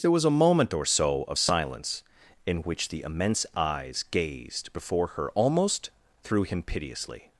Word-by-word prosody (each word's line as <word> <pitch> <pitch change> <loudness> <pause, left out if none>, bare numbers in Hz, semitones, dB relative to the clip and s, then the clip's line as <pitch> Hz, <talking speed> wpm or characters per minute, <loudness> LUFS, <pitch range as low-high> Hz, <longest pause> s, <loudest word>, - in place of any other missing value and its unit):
There 170 - +5
was 170 -1 +4
a 155 - +6
moment 155 -3 +5
or - - -2
so 70 -1 +3
of - - -1
silence 80 -7 +1 0.4
in 90 -2 -1
which 85 0 -3
the - - -7
immense 90 +8 -1
eyes 70 -5 -2
gazed 70 -8 -4
before 85 0 -2
her - - -3
almost 175 +9 +2 0.3
through 105 -2 +1
him 90 -2 -5
piteously. - - -8
90 Hz, 160 wpm, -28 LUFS, -, 0.4 s, a